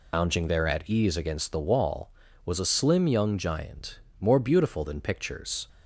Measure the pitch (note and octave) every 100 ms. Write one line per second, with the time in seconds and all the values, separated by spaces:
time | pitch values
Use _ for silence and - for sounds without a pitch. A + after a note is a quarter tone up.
0 | - E2 E2+ F2 E2 E2 D#2+ D#2 - A2
1 | G#2+ E2 D#2+ D2+ - D#2+ D2+ B2+ E2 -
2 | - - - - - F2+ F2+ - C3+ F3+
3 | F3 A2+ G#2 G2+ F2 D#2 D2+ - - -
4 | - - G2 C3+ B2 F3+ D#3+ - D2 D2
5 | - F#2+ - - - - - -